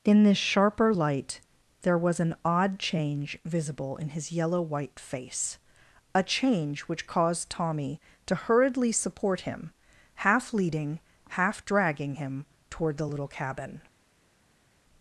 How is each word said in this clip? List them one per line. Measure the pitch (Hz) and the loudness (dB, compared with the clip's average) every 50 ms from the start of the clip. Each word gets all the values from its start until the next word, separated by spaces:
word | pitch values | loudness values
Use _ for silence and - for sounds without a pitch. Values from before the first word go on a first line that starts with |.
| _ | _
In | 208 208 208 214 | 8 8 10 10
this | 202 196 | 8 6
sharper | - - - - 202 196 208 208 - 226 220 220 | 4 2 2 4 4 4 4 4 2 2 2 4
light | 175 156 151 139 135 - - - - _ _ _ _ _ _ _ _ | 2 2 2 0 -2 -4 -8 -12 -14 _ _ _ _ _ _ _ _
there | - 180 175 | 0 2 2
was | 170 170 180 170 - | 4 2 2 2 2
an | 175 165 160 - - | 0 -2 -2 -2 -2
odd | 165 170 175 190 202 190 196 | 0 2 2 2 0 -2 -4
change | - - - 165 151 147 147 143 143 - - - _ | -4 -2 -2 -2 -2 -2 -2 -4 -6 -8 -10 -12 _
visible | 165 165 170 151 151 139 - 143 135 135 | -4 -4 -2 -2 -4 -6 -8 -8 -8 -6
in | - 160 147 | -8 -8 -8
his | 143 165 147 - | -8 -8 -10 -6
yellow | 170 170 165 160 175 175 | -2 -2 0 0 0 0
white | 170 156 147 143 143 - _ | -2 -2 -4 -4 -4 -6 _
face, | - - - - 127 127 123 - - - - - - _ _ _ - - _ _ - _ _ _ | -18 -10 -8 -8 -8 -8 -10 -6 -6 -6 -6 -8 -12 _ _ _ -20 -20 _ _ -20 _ _ _
a | 185 185 | -2 0
change | - - - 262 269 233 175 151 147 147 - | 0 -2 0 2 2 2 2 0 -2 -4 -6
which | - - 170 - - | -6 -8 -8 -8 -8
caused | - - 185 165 165 170 165 - - | -4 0 2 2 2 0 -2 -6 -8
Tommy | - - 170 165 160 151 147 - 151 - _ - _ _ _ | -4 -4 -2 -2 -2 -2 -4 -6 -8 -10 _ -20 _ _ _
to | - 190 | -4 -4
hurriedly | - - - 226 240 262 277 247 269 247 233 214 | -4 0 2 4 4 4 4 2 0 0 0 0
support | - - 190 - - - 196 185 - | 0 -2 -4 -6 -2 -2 -2 -2 -2
him, | - - 117 - - 165 _ _ _ _ - - _ _ _ | -4 -10 -10 -10 -12 -16 _ _ _ _ -20 -20 _ _ _
half | - - 196 208 254 - - - | 0 2 2 2 2 0 -2 -2
leading, | 208 185 170 147 156 151 147 156 165 _ _ _ _ _ - | 0 0 0 -2 -2 -4 -4 -6 -8 _ _ _ _ _ -8
half | - - 180 196 220 - - | -2 0 0 0 -2 -4 -4
dragging | - 202 202 196 165 147 143 147 143 | 0 2 4 4 2 0 -2 -4 -6
him | 135 160 143 135 135 135 143 _ _ _ _ _ | -6 -6 -6 -6 -6 -8 -10 _ _ _ _ _
toward | - - 165 156 147 147 | -6 -2 -2 -2 -2 -2
the | 156 | -6
little | 147 147 143 143 135 | -4 -4 -6 -6 -8
cabin. | - - 143 131 135 143 135 - - 151 _ _ _ _ _ _ _ _ _ _ _ _ _ _ _ _ _ _ _ _ _ _ _ _ | -6 -6 -6 -6 -6 -8 -10 -12 -14 -18 _ _ _ _ _ _ _ _ _ _ _ _ _ _ _ _ _ _ _ _ _ _ _ _